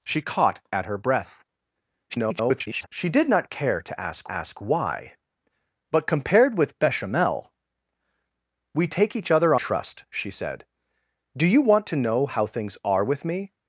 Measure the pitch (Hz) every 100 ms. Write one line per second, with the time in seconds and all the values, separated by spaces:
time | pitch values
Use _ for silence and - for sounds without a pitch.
0 | - 156 - - 123 - _ 98 95 101
1 | 120 127 - - _ _ _ _ _ _
2 | _ - 110 101 117 135 - - - -
3 | 175 269 320 196 - - 139 87 - -
4 | 92 - - 92 80 - 101 165 101 53
5 | - _ _ _ _ _ _ _ _ 160
6 | - 156 - 208 269 214 143 _ 151 -
7 | 98 135 147 76 - _ _ _ _ _
8 | _ _ _ _ _ _ _ 147 175 -
9 | 208 - - 160 165 127 - 92 - -
10 | _ - 101 - 80 65 - _ _ _
11 | _ _ _ 127 170 247 262 208 208 151
12 | 117 120 139 - 107 120 104 - 101 95
13 | 104 143 165 180 196 _